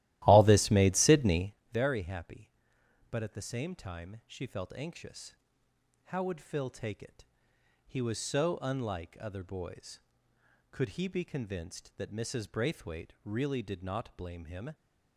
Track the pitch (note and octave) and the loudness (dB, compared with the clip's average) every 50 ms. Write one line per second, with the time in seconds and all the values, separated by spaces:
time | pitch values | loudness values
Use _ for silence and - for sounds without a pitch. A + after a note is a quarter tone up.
0 | _ _ _ _ - - G2 A2 G2+ G#2+ G#2 G2 - - G#2+ G2 G2 G2 F#2 - | _ _ _ _ 8 10 10 12 12 10 8 8 6 6 6 6 6 6 6 4
1 | - - D#3 D#3 C3 G2+ E2 E2+ F#2 G2+ - _ _ _ - A2+ B2+ C#3+ C3+ G#2+ | 8 8 6 8 6 2 2 2 0 -4 -10 _ _ _ -2 -2 0 0 -2 -4
2 | E2+ E2+ G2 F2 E2 - - - G#2+ _ _ _ _ _ _ _ _ _ _ _ | -6 -8 -8 -10 -10 -14 -18 -20 -20 _ _ _ _ _ _ _ _ _ _ _
3 | _ _ - A#2 A2 G#2 _ G#2 - - - A#2+ C#3 F3+ F#3 - - F#2+ F2 E2+ | _ _ -6 -6 -6 -6 _ -10 -10 -8 -6 -6 -6 -6 -8 -10 -10 -10 -10 -10
4 | E2+ F2+ G#2+ A2+ _ _ - - C#3 A2+ - G2+ F#2 - - - C#3 E3+ - - | -12 -14 -16 -18 _ _ -12 -12 -12 -8 -6 -8 -8 -8 -8 -10 -10 -10 -10 -12
5 | - - - - - - - _ _ _ _ _ _ _ _ _ _ _ _ _ | -16 -16 -16 -16 -18 -18 -20 _ _ _ _ _ _ _ _ _ _ _ _ _
6 | _ - - F#3 F#3 F#3 F3+ D3 - - - D3 C3+ B2+ - - - A2 G2+ _ | _ -8 -6 -4 -4 -4 -6 -8 -10 -6 -4 -4 -4 -4 -6 -6 -6 -6 -6 _
7 | - - _ - - _ _ _ _ _ _ _ _ _ _ _ _ - - C3+ | -14 -20 _ -20 -20 _ _ _ _ _ _ _ _ _ _ _ _ -8 -6 -4
8 | A#2+ A#2 A2 - - - - C#3 D#3 F3 - - - C3 C3+ C3+ B2 G#2+ F#2+ E2+ | -2 -2 -2 -4 -4 -2 0 0 0 0 -2 -4 -4 -4 -4 -4 -4 -4 -6 -6
9 | E2+ - - - - G#2+ F#2+ G2 F2+ - G2 F#2 F2 - - - - - - - | -8 -12 -16 -12 -12 -10 -10 -10 -10 -8 -8 -8 -8 -8 -10 -14 -18 -20 -20 -20
10 | _ _ _ _ _ _ _ _ _ _ _ _ _ _ - - C3+ - - - | _ _ _ _ _ _ _ _ _ _ _ _ _ _ -4 -4 -4 -4 -2 -6
11 | F3+ F#3+ - F3+ E3+ - - C#3+ A#2 F#2+ G2+ F2 E2 F2 - - _ - _ - | -6 -4 -4 -6 -6 -4 -6 -8 -6 -6 -6 -8 -8 -10 -14 -16 _ -18 _ -10
12 | G2+ G2 G2+ G#2+ A2+ - - A#2+ G#2 - - A2 A2+ D#3 D#3+ - - G2+ D#2+ D#2+ | -10 -8 -6 -6 -6 -4 -6 -8 -8 -6 -4 -2 -2 -2 -4 -6 -10 -10 -10 -10
13 | - - - _ _ G#2 G#2 A#2+ C#3+ C#3+ C#3 B2+ G#2 F#2+ G2 F2+ F#2 F#2 F#2+ A2+ | -10 -14 -20 _ _ -6 -4 -4 -2 -2 -2 -4 -4 -6 -8 -8 -6 -6 -6 -6
14 | B2 - _ - F2+ F2 F2 F2 E2 D2+ F2+ F2+ A2 D3+ D#3 _ _ _ _ _ | -8 -10 _ -12 -10 -10 -10 -12 -12 -12 -12 -10 -10 -12 -14 _ _ _ _ _
15 | _ _ _ | _ _ _